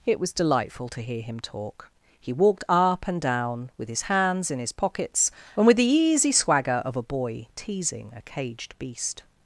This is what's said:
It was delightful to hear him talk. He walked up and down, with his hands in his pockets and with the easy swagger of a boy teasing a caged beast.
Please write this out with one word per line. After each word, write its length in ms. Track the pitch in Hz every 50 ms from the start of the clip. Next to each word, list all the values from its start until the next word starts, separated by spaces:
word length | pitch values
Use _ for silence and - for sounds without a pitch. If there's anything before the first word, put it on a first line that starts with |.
| _
It 140 | 240 220 -
was 140 | 180 175 -
delightful 560 | - 175 156 139 123 107 - - - 127 120
to 120 | - 127
hear 200 | 113 123 120 113
him 180 | 110 117 113 117
talk. 520 | - - - 104 104 107 _ - - - _ _ _ _ _ _ -
He 100 | 127 123
walked 300 | 139 190 208 196 - - -
up 380 | 180 175 180 185 180 - -
and 140 | - 180 175
down, 480 | 156 131 123 120 120 120 120 120 123 127 _
with 100 | - 117
his 160 | 113 113 - -
hands 460 | - 196 190 190 185 185 185 180 -
in 100 | 147 127
his 120 | 120 -
pockets 600 | - - 196 185 _ - 175 - - - - - - - - - -
and 100 | - 214
with 100 | 233 240
the 80 | 226 247
easy 460 | 240 277 320 320 320 320 285 - 285
swagger 500 | 269 - - - 151 143 127 135 123 123 -
of 100 | 131 120
a 80 | 131 117
boy 440 | - 143 135 127 117 113 117 110 _ _
teasing 560 | - - - 202 190 175 - 120 110 110 104 120
a 60 | 110
caged 560 | - - - 147 135 123 117 - - - - _
beast. 440 | 135 131 120 - - - - - - _ _ _ _